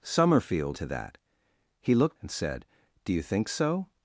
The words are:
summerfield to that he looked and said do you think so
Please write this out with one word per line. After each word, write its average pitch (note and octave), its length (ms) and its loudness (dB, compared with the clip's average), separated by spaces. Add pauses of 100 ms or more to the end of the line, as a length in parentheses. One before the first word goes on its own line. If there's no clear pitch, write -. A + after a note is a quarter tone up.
summerfield G2 720 2
to E2+ 120 -6
that B1 300 -8 (640)
he B2 140 2
looked C#3 260 2
and - 100 -12
said C#2 340 -6 (400)
do G2 80 -2
you E2+ 80 0
think G2+ 280 -2
so E3+ 380 -2 (180)